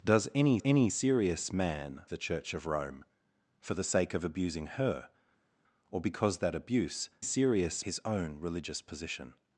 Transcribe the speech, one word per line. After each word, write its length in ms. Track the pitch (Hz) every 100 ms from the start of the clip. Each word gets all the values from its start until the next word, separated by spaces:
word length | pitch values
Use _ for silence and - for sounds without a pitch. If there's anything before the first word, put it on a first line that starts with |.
Does 240 | - 107 104
any 240 | 143 143 113
any 240 | 139 143 113
serious 640 | - 131 131 95 82 -
man 540 | 95 90 76 71 67 -
the 100 | -
Church 360 | - 82 -
of 140 | 87 80
Rome, 380 | 76 69 69 - _ _ _ _ _
for 120 | -
the 120 | 92
sake 280 | 92 98 90
of 120 | 85
abusing 420 | 85 85 90 80 76
her, 420 | - 135 69 - _ _ _ _ _ _ _ _
or 100 | 95
because 380 | 90 - 107 87
that 160 | 90
abuse 560 | 78 76 120 80 - - _
serious 680 | - 131 131 107 85 -
his 200 | - - -
own 340 | 104 82 73
religious 420 | 85 85 78 73
position? 520 | - 76 80 - 64 - _